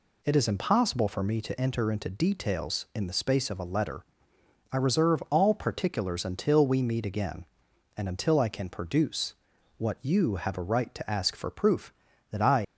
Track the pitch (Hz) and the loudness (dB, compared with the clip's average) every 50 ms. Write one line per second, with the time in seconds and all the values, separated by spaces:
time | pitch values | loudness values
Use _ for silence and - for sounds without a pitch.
0 | _ _ _ _ _ 147 147 147 120 - 104 95 - - 196 240 247 - - 123 | _ _ _ _ _ 2 2 4 4 2 -2 -2 2 2 4 4 4 2 2 0
1 | 110 101 - 101 98 98 110 113 - - - - 127 131 127 - 113 107 110 107 | 0 0 0 -2 -2 0 -2 -2 -4 -4 -4 -2 -2 -2 0 0 0 0 -2 -2
2 | - 101 95 - 165 196 196 - - 110 95 85 73 78 - - - _ _ 117 | -4 -6 -2 0 0 0 0 -2 -2 -2 -2 -2 -2 -4 -6 -6 -8 _ _ -4
3 | 101 87 90 - - - 135 135 127 - 101 95 87 87 92 104 107 80 67 67 | -4 -2 -4 -4 0 2 0 0 0 -2 -6 -6 -6 -2 -2 -2 -2 -2 -4 -10
4 | - _ _ _ _ _ _ _ _ _ _ _ _ _ - 131 131 131 120 160 | -14 _ _ _ _ _ _ _ _ _ _ _ _ _ -2 0 2 2 2 4
5 | 160 165 165 147 - _ - 160 190 214 214 - - 113 101 - - 180 - - | 4 4 2 0 0 _ 2 4 4 4 2 2 -2 -2 -2 0 -4 -2 -2 -2
6 | 98 92 87 87 - 95 92 - - 151 147 151 147 127 131 131 127 117 113 117 | -2 -2 -2 -2 -4 -4 -6 -2 0 4 6 6 6 4 4 2 2 0 0 -2
7 | 110 101 92 104 101 82 78 80 82 _ _ _ _ _ _ _ _ _ _ - | -2 -4 -2 -2 -4 -4 -4 -8 -14 _ _ _ _ _ _ _ _ _ _ -4
8 | 101 95 92 - - 165 160 147 123 107 - - 98 90 - - 90 85 - 151 | -4 -4 -4 -2 2 2 4 4 2 0 -2 -6 -8 -8 -6 -8 -6 0 2 2
9 | 156 - - - - - - _ _ _ _ _ _ _ _ _ 110 113 - _ | 2 0 -2 -6 -8 -8 -10 _ _ _ _ _ _ _ _ _ -2 -2 -2 _
10 | - 131 175 208 185 120 101 87 - 101 92 92 87 90 110 123 123 - _ - | -2 0 0 2 2 2 0 -2 -2 -4 -4 -4 -2 0 0 0 0 -2 _ -10
11 | - - 107 101 92 - - - - - - - - 214 175 - - - _ _ | -6 -4 -2 -2 -2 -4 -4 -4 -8 -8 -4 0 2 2 2 2 -4 -14 _ _
12 | _ _ _ _ _ _ - 98 104 127 143 123 104 _ _ | _ _ _ _ _ _ -2 2 4 4 4 2 0 _ _